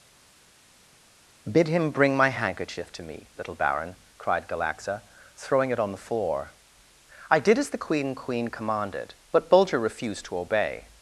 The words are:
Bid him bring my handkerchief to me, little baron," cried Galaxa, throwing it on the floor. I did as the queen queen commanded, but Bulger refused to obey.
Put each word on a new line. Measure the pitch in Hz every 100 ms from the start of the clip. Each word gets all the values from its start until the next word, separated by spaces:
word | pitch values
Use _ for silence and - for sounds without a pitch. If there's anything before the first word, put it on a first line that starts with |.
| _ _ _ _ _ _ _ _ _ _ _ _ _ _ -
Bid | 151 165
him | 170 156
bring | 135 139 135
my | 135
handkerchief | 123 107 90 90 - 87
to | -
me, | 82 73 - -
little | 92
baron," | 85 76 69 85 90 - -
cried | - 87 -
Galaxa, | 87 80 78 - 101 - - - -
throwing | - 135 131
it | 117
on | 104
the | 95
floor. | - 117 92 71 76 - _ _ _ _ _ - -
I | 160
did | 196 226
as | 285
the | 240
queen | - 156 135
queen | 131 - 120 117
commanded, | - 110 107 101 71 58 - _
but | 165 -
Bulger | 185 190 139
refused | 110 - 120 98 -
to | 90
obey. | 87 107 82 60 - -